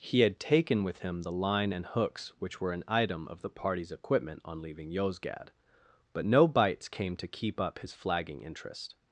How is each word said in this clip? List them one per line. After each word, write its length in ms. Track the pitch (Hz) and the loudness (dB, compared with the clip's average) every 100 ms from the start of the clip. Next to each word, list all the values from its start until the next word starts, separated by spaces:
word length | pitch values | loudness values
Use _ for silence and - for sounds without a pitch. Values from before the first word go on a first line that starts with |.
He 180 | - 123 | 4 6
had 180 | 110 95 | 6 4
taken 440 | - 156 165 113 | 4 4 6 2
with 200 | 95 - | 2 -2
him 180 | 92 87 | -4 -4
the 100 | 87 | -4
line 400 | 87 95 101 101 | 0 2 2 0
and 140 | 90 | -2
hooks 480 | 85 120 104 - - _ | -2 0 0 -2 -14 _
which 200 | 92 - | -8 -4
were 140 | 92 | -4
an 120 | 87 - | -4 0
item 400 | 113 110 85 80 | 0 2 -2 -8
of 140 | 85 | -10
the 80 | 104 | -10
party's 420 | - 95 90 85 | -4 -2 -2 -6
equipment 480 | 82 - 135 78 78 82 | -12 0 0 0 -10 -10
on 160 | 80 | -10
leaving 280 | 80 78 78 | -10 -10 -6
Yozgad; 600 | 90 98 90 - - - _ _ _ _ _ _ | -2 -2 -2 -8 -8 -14 _ _ _ _ _ _
but 100 | 85 | -4
no 240 | 85 127 165 | 4 6 8
bites 420 | 139 101 - - | 6 4 2 -8
came 280 | - 95 90 | -6 -4 -4
to 100 | 90 | -8
keep 340 | - 110 - | -4 -4 -2
up 200 | 90 - | -4 -4
his 140 | 117 | -14
flagging 500 | - 92 87 80 71 | -8 -2 -2 -2 -10
interest. 500 | 80 80 - - - - _ | -12 -12 -12 -12 -14 -16 _